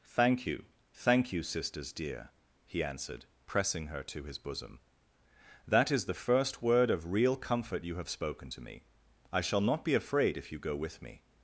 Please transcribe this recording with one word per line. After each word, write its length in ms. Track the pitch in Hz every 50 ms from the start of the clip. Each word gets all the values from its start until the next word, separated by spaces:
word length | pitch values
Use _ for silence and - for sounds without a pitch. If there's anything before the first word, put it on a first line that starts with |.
| _
"Thank 440 | - - - 120 123 127 123 -
you! 180 | - 73 - - - _ _ _ _ _
thank 380 | - - 123 123 127 123 -
you, 120 | 95 85 80
sisters 500 | - - 82 76 - - 78 71 - -
dear!" 380 | - 80 71 65 58 - - _ _ _ _ _ _ _
he 180 | _ - 85 78
answered, 440 | 71 69 65 - - 64 60 - _ _ _ _
pressing 420 | - - 101 98 - - 85 78
her 140 | 76 76 71 69
to 200 | - - 78 71
his 160 | 73 67 -
bosom: 400 | - 71 69 62 60 52 53 - _ _ _ _ _ _ _ _ _ _ _ - - - - - _
"that 240 | - 107 113 139 -
is 140 | 147 123 98
the 80 | 92 90
first 460 | - - - 123 131 139 - - -
word 280 | 117 117 120 123 123 113
of 220 | 101 85 82 85
real 240 | 92 107 120 127 131
comfort 480 | 131 - - 123 120 113 - 92 82 82
you 140 | 87 82
have 120 | 87 85 -
spoken 400 | - - 82 76 69 - -
to 140 | 64 - 65
me. 220 | 60 55 53 - _ _ _ _ _ _ _ _ _ _
I 100 | - 92
shall 180 | 90 - 113 101
not 240 | 101 110 143 160 -
be 100 | 165 143
afraid 440 | 110 - - - 143 131 95 71
if 140 | 73 67 -
you 60 | -
go 180 | 76 - 80 73
with 260 | 71 78 78 - -
me." 220 | - 57 53 - _ _ _ _